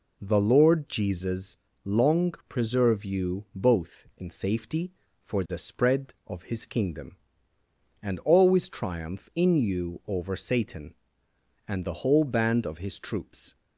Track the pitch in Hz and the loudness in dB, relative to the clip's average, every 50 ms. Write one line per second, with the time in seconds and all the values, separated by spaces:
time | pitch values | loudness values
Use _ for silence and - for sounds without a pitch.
0 | _ _ _ _ 104 98 107 104 101 107 123 143 151 160 165 160 143 _ - 110 | _ _ _ _ -2 0 2 2 4 4 6 6 6 6 4 2 -2 _ -4 -2
1 | 104 98 98 87 92 95 92 92 98 - - _ _ _ _ _ _ 98 101 110 | 0 0 0 -2 -2 -4 -4 -4 -6 -8 -12 _ _ _ _ _ _ -2 2 2
2 | 123 147 160 170 175 175 165 - _ _ - 127 117 110 120 127 123 120 113 101 | 4 4 2 2 0 -2 -4 -8 _ _ -4 -4 -2 0 2 2 4 4 2 0
3 | 101 98 98 95 92 90 90 98 104 _ _ 98 101 127 120 95 85 - - - | -2 -4 -2 -2 -2 -2 -4 -6 -8 _ _ 0 2 4 4 4 0 -6 -14 -20
4 | _ - _ _ 92 85 - - - 98 107 117 - _ - 160 180 180 _ _ | _ -20 _ _ -8 -8 -6 -4 -2 -2 -2 -2 -4 _ -4 -4 -4 -6 _ _
5 | _ _ _ _ _ _ - 98 90 - 90 85 - - - - 120 123 135 139 | _ _ _ _ _ _ -4 -4 -2 -4 -6 -6 -6 -10 -4 0 2 2 2 0
6 | 139 - _ _ _ - 98 90 - - 117 113 - _ - 120 104 90 78 76 | -4 -10 _ _ _ -10 -10 -10 -6 -6 -4 -4 -4 _ -2 -2 -2 -2 -4 -8
7 | 69 - - _ _ _ _ _ _ _ _ _ _ _ _ _ _ _ _ _ | -12 -14 -16 _ _ _ _ _ _ _ _ _ _ _ _ _ _ _ _ _
8 | - - 95 - - 151 165 185 190 185 185 185 - - - - - 92 87 82 | -6 -6 -6 -4 2 4 6 6 6 6 4 2 0 -2 -6 -6 -6 -4 -4 -6
9 | 80 82 92 98 - _ _ 165 175 185 175 156 123 101 92 90 87 85 87 - | -6 -8 -10 -10 -12 _ _ 0 2 2 4 2 2 0 0 -2 -4 -4 -8 -10
10 | _ - 101 90 85 92 95 - - - 127 123 107 - - 82 73 78 _ _ | _ -4 -4 -4 -2 -4 -4 -2 0 0 2 0 0 -4 -8 -12 -14 -14 _ _
11 | _ _ _ _ _ _ _ _ _ _ _ _ _ - 104 92 87 90 85 - | _ _ _ _ _ _ _ _ _ _ _ _ _ -6 -6 -4 -4 -4 -6 -4
12 | - 127 143 156 156 135 117 117 113 113 117 120 104 87 80 80 95 98 - - | 2 4 4 4 4 2 0 0 2 2 2 0 0 -2 -8 -6 -6 -4 -4 -4
13 | - - 120 95 76 _ - - - - - _ _ _ _ | -4 -4 -6 -6 -6 _ -12 -12 -12 -12 -12 _ _ _ _